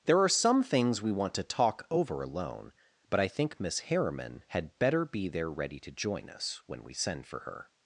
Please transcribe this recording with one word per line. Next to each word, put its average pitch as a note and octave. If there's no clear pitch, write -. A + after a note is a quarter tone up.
There E3
are F#3+
some B3+
things A#2+
we A2
want G2
to F#2+
talk -
over D3
alone, C2+
but G2
I G2
think D3
Miss F#2
Harriman C#2
had E2
better D#3
be G2+
there E2
ready C#2+
to -
join F#2
us -
when B1+
we B1
send D#2+
for -
her." -